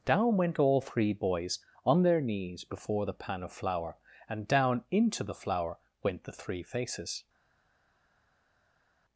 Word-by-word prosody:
Down 225 Hz, +1 st, +4 dB
went 175 Hz, -3 st, +2 dB
all 135 Hz, -3 st, +6 dB
three 115 Hz, -5 st, +1 dB
boys 90 Hz, -3 st, -1 dB, 0.3 s
on 175 Hz, -, +7 dB
their 175 Hz, -2 st, +6 dB
knees 95 Hz, -, -4 dB
before 105 Hz, -1 st, -3 dB
the 95 Hz, -, -4 dB
pan 95 Hz, -1 st, -7 dB
of 90 Hz, -, -9 dB
flour 85 Hz, -4 st, -4 dB, 0.3 s
and 110 Hz, -2 st, -6 dB
down 130 Hz, -2 st, +4 dB
into 215 Hz, +3 st, +3 dB
the -, -, -7 dB
flour 85 Hz, -2 st, -3 dB, 0.3 s
went -, -, -1 dB
the -, -, -10 dB
three 90 Hz, -, -7 dB
faces. 120 Hz, +7 st, -5 dB
110 Hz, 145 wpm, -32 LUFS, 90-145 Hz, 0.3 s, on